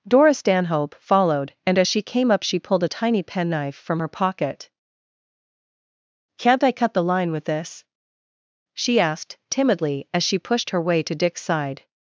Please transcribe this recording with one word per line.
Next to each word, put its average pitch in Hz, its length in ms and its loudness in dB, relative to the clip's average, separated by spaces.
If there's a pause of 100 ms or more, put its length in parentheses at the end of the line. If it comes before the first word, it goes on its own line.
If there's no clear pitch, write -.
Dora 277 260 6
Stanhope 170 640 0
followed, 160 540 0 (120)
and 185 120 2
as 185 100 4
she 208 180 -2
came 247 280 0
up 196 120 2
she - 160 -4
pulled 180 260 0
a 170 40 0
tiny 226 360 -2
penknife 160 520 -4
from - 240 -4
her 160 120 -4
pocket. 185 600 -4 (1700)
"Can't 254 260 2
I 262 80 4
cut 233 220 -2
the 180 100 0
line 180 280 0
with 156 140 -6
this?" 156 400 -6 (880)
she 240 260 0
asked, 156 380 -4 (100)
timidly, 165 640 -2
as 175 100 -2
she 190 160 -2
pushed - 300 -4
her 180 120 -2
way 165 220 0
to 165 120 -6
Dick's 170 260 -2
side. 143 440 -4 (180)